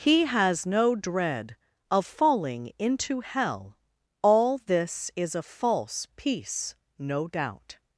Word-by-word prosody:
He 320 Hz, +2 st, +6 dB
has 190 Hz, -, +2 dB
no 225 Hz, +6 st, +3 dB
dread 170 Hz, -, -3 dB, 0.3 s
of 195 Hz, -2 st, +3 dB
falling 140 Hz, -, +1 dB
into 255 Hz, +4 st, -1 dB
hell. 105 Hz, -, -4 dB, 0.5 s
All 225 Hz, +6 st, +6 dB
this 180 Hz, -8 st, -1 dB
is 175 Hz, -1 st, -3 dB
a 170 Hz, -, -3 dB
false 235 Hz, +8 st, -2 dB
peace 280 Hz, -3 st, -3 dB, 0.2 s
no 140 Hz, +2 st, -3 dB
doubt. 150 Hz, -, -6 dB
185 Hz, 120 wpm, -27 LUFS, 155-245 Hz, 0.5 s, He